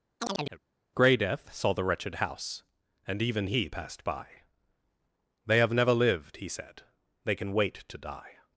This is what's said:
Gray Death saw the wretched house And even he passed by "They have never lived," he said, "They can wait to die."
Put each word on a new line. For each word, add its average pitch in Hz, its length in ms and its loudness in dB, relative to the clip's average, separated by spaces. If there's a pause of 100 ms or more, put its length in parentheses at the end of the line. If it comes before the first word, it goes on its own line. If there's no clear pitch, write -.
(960)
Gray 127 220 6
Death 107 360 -4
saw 101 200 0
the 92 100 -2
wretched 92 340 -2
house - 460 -6 (420)
And 98 160 -4
even 107 280 0
he 104 200 -2
passed - 380 -10
by 69 220 -6 (1200)
"They 107 100 4
have 117 160 4
never 120 220 4
lived," 110 420 2
he 95 120 -8
said, - 340 -12 (420)
"They 107 100 0
can 98 200 -6
wait 104 340 0
to - 80 -14
die." - 360 -12 (240)